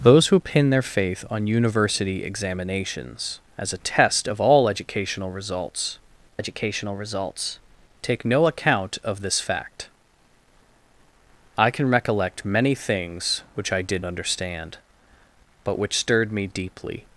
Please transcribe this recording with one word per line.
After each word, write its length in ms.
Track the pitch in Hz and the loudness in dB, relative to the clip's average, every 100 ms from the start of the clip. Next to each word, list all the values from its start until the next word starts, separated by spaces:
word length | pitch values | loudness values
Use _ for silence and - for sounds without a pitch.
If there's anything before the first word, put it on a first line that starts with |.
Those 240 | 131 147 - | 10 8 8
who 120 | 190 | 2
pin 320 | - 151 139 | 4 2 4
their 100 | 135 | 2
faith 440 | - - 95 92 - | 2 0 0 -4 -6
on 160 | 110 | -4
University 760 | 104 113 117 107 107 - 98 95 | 0 2 2 2 2 0 -2 -4
examinations 1160 | - 98 95 90 92 95 95 - 62 - - - _ - | -6 -6 -4 -4 -4 -4 -4 -8 -10 -10 -10 -10 _ -8
as 120 | 101 | -6
a 60 | - | -6
test 500 | - - 123 - - | -2 4 4 4 -2
of 140 | 107 | 0
all 260 | 107 143 117 | 6 6 6
educational 640 | 101 - 107 95 - 95 | 0 -4 -6 -4 -6 -6
results 680 | 95 98 90 87 - - - _ _ _ - | -8 -6 -6 -6 -6 -8 -10 _ _ _ -8
educational 600 | 107 - 110 - 101 101 | -8 -4 -4 -4 -6 -8
results 640 | 104 98 95 - - - _ - _ _ | -6 -4 -6 -6 -10 -10 _ -20 _ _
take 240 | - 120 | -4 -2
no 220 | 117 131 165 | 2 4 4
account 520 | - 156 113 95 - | 4 2 2 0 -6
of 180 | 110 98 | -6 -4
this 180 | 98 - | -2 -2
fact. 480 | - 90 - - - _ _ _ _ _ _ _ _ _ _ _ _ _ _ _ _ - | -2 -4 -6 -16 -18 _ _ _ _ _ _ _ _ _ _ _ _ _ _ _ _ 2
I 140 | 113 | 2
can 180 | - 135 | 2 2
recollect 560 | 123 - 107 92 - 101 | 2 2 0 -2 -4 -2
many 300 | 101 135 135 | 2 2 0
things 680 | - 101 85 85 - - - - | -2 -2 -2 -6 -4 -4 -6 -8
which 160 | 98 | -4
I 100 | 95 | -4
did 220 | 92 95 | -2 -4
understand, 720 | 90 87 - - 90 85 82 - _ _ _ _ _ _ _ _ | -4 -6 -4 -4 -4 -8 -10 -16 _ _ _ _ _ _ _ _
but 140 | - 95 | -4 -2
which 180 | 101 | -2
stirred 380 | - - 113 110 | -2 0 2 2
me 160 | 107 98 | -2 -4
deeply. 580 | - 92 - - - - | -4 -8 -8 -10 -10 -14